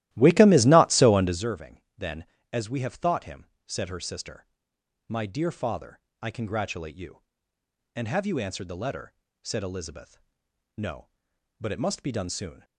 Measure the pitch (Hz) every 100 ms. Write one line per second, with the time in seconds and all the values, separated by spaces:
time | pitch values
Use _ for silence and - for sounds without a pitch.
0 | _ - 143 175 214 165 113 165 - -
1 | 127 101 90 85 113 90 65 - _ _
2 | 85 76 - _ _ 123 104 135 127 -
3 | 175 170 - 69 _ _ _ - 92 90
4 | - 90 - - _ _ _ _ _ _
5 | _ 113 107 104 170 - 123 92 58 -
6 | _ _ 113 113 107 107 98 87 80 78
7 | 85 - _ _ _ _ _ _ _ -
8 | 110 175 202 151 98 - 90 87 127 71
9 | 60 _ _ _ - 117 98 92 80 73
10 | - _ _ _ _ _ _ - 104 71
11 | _ _ _ _ _ _ 110 90 165 -
12 | 147 113 90 - 90 65 _